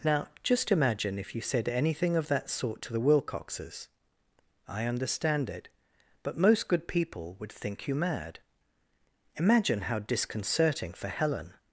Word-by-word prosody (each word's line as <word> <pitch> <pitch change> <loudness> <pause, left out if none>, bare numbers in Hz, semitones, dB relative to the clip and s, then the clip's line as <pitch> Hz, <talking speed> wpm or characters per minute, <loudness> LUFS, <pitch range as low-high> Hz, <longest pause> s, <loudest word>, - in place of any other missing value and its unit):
Now, 150 -1 +2
just 250 -2 +2
imagine 110 - +2
if 100 +3 -9
you 115 - -3
said 120 -1 0
anything 160 +7 +1
of 160 -2 +1
that 140 -2 0
sort 115 -4 -3
to - - -8
the 115 - 0
Wilcoxes. 145 +3 0 0.8
I 110 +3 -4
understand 130 +4 0
it, - - -10 0.5
but - - -5
most 210 +6 +5
good 170 -2 +1
people 95 - -3
would 105 0 -9
think 100 -1 -8
you 140 - 0
mad. 150 - -3 1.0
Imagine 195 - +4
how 110 +3 -2
disconcerting 110 - 0
for - - -8
Helen! - - -2
140 Hz, 150 wpm, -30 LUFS, 110-165 Hz, 1.0 s, most